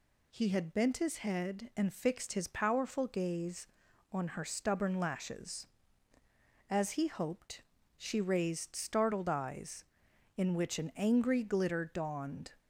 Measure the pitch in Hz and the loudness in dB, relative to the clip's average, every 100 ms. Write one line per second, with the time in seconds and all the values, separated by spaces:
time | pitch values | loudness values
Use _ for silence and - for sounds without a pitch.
0 | _ _ _ - 220 190 165 208 247 254 | _ _ _ -2 2 2 0 2 2 2
1 | 330 - 208 185 180 196 233 - 196 - | -2 -2 -2 -2 -2 -6 -8 0 -2 2
2 | 254 254 - 202 175 - 214 247 254 - | 2 2 -4 -4 -4 0 2 2 0 -2
3 | 262 190 180 170 170 175 - _ _ _ | -2 0 0 0 -4 -6 -14 _ _ _
4 | _ 190 175 - 156 - 220 190 196 185 | _ -4 -4 -4 -6 -2 0 2 0 0
5 | 170 135 - - - - - _ _ _ | 0 -2 -8 -10 -10 -12 -12 _ _ _
6 | _ _ _ _ _ _ _ 202 202 - | _ _ _ _ _ _ _ 2 2 2
7 | 311 - 156 180 - - _ _ _ _ | 0 0 -4 -4 -12 -16 _ _ _ _
8 | - 220 185 185 170 165 - - - 220 | -2 0 4 4 2 0 -6 -8 0 2
9 | 220 208 180 147 131 143 - - - _ | 4 2 0 0 -2 -6 -10 -14 -18 _
10 | _ _ _ - 185 170 170 - 156 - | _ _ _ 0 2 2 0 -2 -6 0
11 | 208 240 240 254 214 196 185 170 165 175 | 4 4 6 2 2 2 2 0 -2 -4
12 | 156 147 139 160 139 - | -4 -4 -6 -8 -12 -16